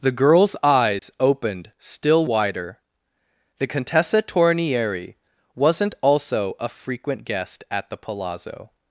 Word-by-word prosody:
The 135 - +2
girl's 160 +10 +5
eyes 125 -9 +3
opened 120 -9 -1
still 160 +2 +2
wider; 100 - -2 0.8
the 135 - -2
Contessa 160 - +2
Torrenieri 145 - 0 0.4
wasn't 165 +10 +2
also 140 -8 +1
a 120 - -5
frequent 130 +2 -8
guest 95 -2 -4
at - - -4
the - - -10
palazzo. 95 -5 -9
130 Hz, 115 wpm, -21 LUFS, 105-155 Hz, 0.8 s, girl's